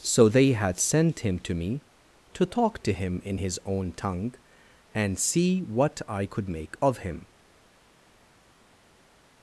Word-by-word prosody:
So 115 -4 +7
they 135 +4 +6
had 95 -6 -1
sent 160 0 +4
him 100 -6 -1
to 90 - -5
me 100 - -4 0.5
to 185 - +1
talk 225 +2 0
to 105 - +1
him 90 -1 -4
in 100 -1 -5
his 95 -1 -3
own 95 -3 -3
tongue 100 +7 -5 0.6
and 100 -3 -1
see 180 - +3
what 140 -1 0
I 100 -2 -3
could 100 0 -6
make 80 -3 -9
of 135 -6 +3
him. 90 -7 -9
105 Hz, 145 wpm, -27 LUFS, 95-135 Hz, 0.6 s, So